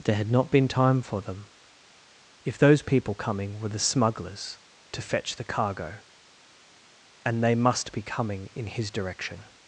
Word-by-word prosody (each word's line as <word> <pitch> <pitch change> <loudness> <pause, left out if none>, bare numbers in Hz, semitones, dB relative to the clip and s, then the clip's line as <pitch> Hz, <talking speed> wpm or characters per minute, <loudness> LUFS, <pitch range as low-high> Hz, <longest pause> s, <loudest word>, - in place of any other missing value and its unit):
There 110 - +2
had 110 +1 -2
not 125 +1 +4
been 135 -2 +6
time 130 0 +4
for 110 -5 -6
them 95 +2 -11 1.0
if - - -6
those 145 0 +8
people 125 -6 +1
coming 100 -1 -5
were 110 -1 -5
the 110 +1 -6
smugglers 100 -6 0 0.3
to - - -6
fetch - - -3
the - - -9
cargo, - - -4 1.3
and 115 -1 0
they 115 0 +5
must 120 +1 +2
be 120 - -6
coming 100 -3 -5
in 125 -5 -8
his 105 +1 -5
direction. 95 -3 -6
110 Hz, 160 wpm, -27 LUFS, 100-125 Hz, 1.3 s, those